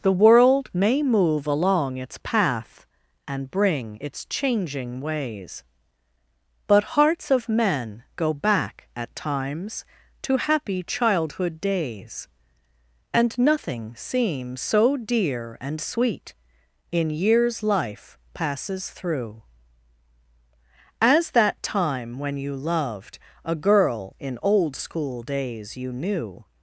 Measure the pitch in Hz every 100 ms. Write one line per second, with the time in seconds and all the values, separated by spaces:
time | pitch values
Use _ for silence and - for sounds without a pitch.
0 | 196 185 214 233 254 269 269 175 202 277
1 | 285 226 170 151 147 147 185 185 139 131
2 | 131 - - 226 165 117 - - _ _
3 | _ _ - 139 135 190 202 147 113 104
4 | 143 - - - 277 233 170 139 123 123
5 | 147 156 131 107 90 - _ _ _ _
6 | _ _ _ _ _ _ - 202 - -
7 | 302 339 - 254 233 220 220 143 113 104
8 | - - 160 143 208 196 104 - _ -
9 | 120 - 156 139 135 151 202 - - _
10 | _ _ - 262 - 311 - 185 180 -
11 | 233 190 160 - 180 160 196 190 139 107
12 | 104 - - _ _ _ _ _ _ _
13 | _ 233 233 - 254 302 - 120 110 120
14 | - 254 226 139 123 127 - 214 233 285
15 | 220 240 170 123 117 113 139 156 - -
16 | 226 165 - - _ _ _ _ _ 170
17 | 160 151 196 233 240 226 214 196 120 104
18 | - - _ - 160 139 - 190 - -
19 | 180 147 117 110 _ _ _ _ _ _
20 | _ _ _ _ _ _ _ _ _ _
21 | 233 302 330 240 214 - - 208 165 131
22 | 117 123 143 139 139 139 147 170 135 104
23 | - - - - - 165 175 208 156 117
24 | 95 - 139 123 196 208 160 131 - 165
25 | 143 123 117 139 131 113 104 131 127 123
26 | 175 196 110 90 - _